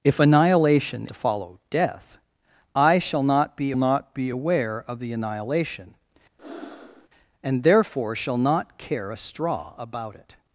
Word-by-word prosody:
If 140 0 +3
annihilation 150 -3 +5
to - - -14
follow 90 -3 -4
death - - -3 0.6
I 155 +6 +5
shall 150 -5 -2
not 140 +2 +2
be 140 -1 -3
not 135 +1 0
be 130 -2 -4
aware 125 -4 -2
of 120 -1 -9
the 120 -1 -8
annihilation, 110 - -5 1.5
and 130 -2 -1
therefore 140 - +3
shall 120 +2 -3
not 150 +7 0
care 100 +1 -6
a 115 - -9
straw 155 - -6
about 115 -3 -10
it. - - -22
130 Hz, 135 wpm, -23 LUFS, 115-150 Hz, 1.5 s, annihilation